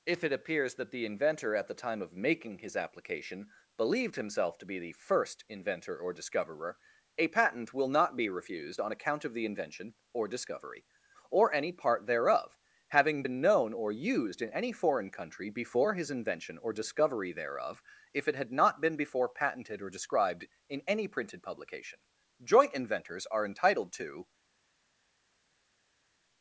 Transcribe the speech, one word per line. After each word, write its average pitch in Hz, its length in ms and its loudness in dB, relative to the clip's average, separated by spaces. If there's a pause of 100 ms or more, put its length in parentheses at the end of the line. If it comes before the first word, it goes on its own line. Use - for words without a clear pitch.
If 170 180 -2
it 151 100 0
appears 135 420 0
that 120 160 -6
the 120 140 -2
inventor, 117 500 0
at 98 120 0
the - 80 -6
time 113 260 -4
of 85 140 -8
making 113 440 0
his 107 160 -12
application, 90 760 -6 (280)
believed 190 380 0
himself 104 420 -2
to - 80 -14
be 92 140 -6
the 85 140 -8
first - 540 0
inventor 92 500 -4
or 90 140 -2
discoverer, 82 680 -4 (400)
a 165 80 4
patent 156 460 0
will 131 160 2
not 147 260 4
be 117 140 0
refused 90 520 -6
on 107 140 -2
account 147 320 -2
of 127 80 -4
the 113 120 -2
invention 101 500 -6 (180)
or 107 160 -2
discovery, 71 560 -10 (460)
or 185 220 4
any 151 200 0
part 113 340 2
thereof, 123 500 2 (320)
having 147 360 4
been 127 180 -2
known 147 320 6
or 113 180 -2
used 123 520 -2
in 113 100 -4
any 220 200 -2
foreign 131 380 2
country 92 400 -8
before 123 440 2
his 160 160 -4
invention 98 480 -4
or 110 160 -4
discovery 110 580 0
thereof, 73 500 -6 (300)
if 143 160 -2
it 147 80 -2
had 127 160 -6
not 151 300 4
been 160 160 0
before 131 320 0
patented 113 520 -4
or 98 80 -8
described 92 560 2 (220)
in 139 180 -6
any 208 220 0
printed 104 340 -6
publication. - 580 -10 (440)
Joint 247 300 8
inventors 98 540 -4
are 107 180 0
entitled 107 480 2
to 76 340 -10 (2250)